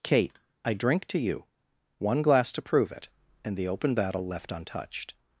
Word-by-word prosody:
"Kate, - - +4 0.3
I 115 - +2
drink 125 - +2
to 180 - -1
you. 115 - -2 0.5
One 120 +9 +2
glass 135 -5 +7
to - - -2
prove - - +3
it, - - -13 0.3
and 105 - -4
the 95 -1 -2
open 100 +9 0
battle 95 -4 0
left 90 -2 -7
untouched." 85 - -7
105 Hz, 180 wpm, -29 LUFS, 95-130 Hz, 0.5 s, glass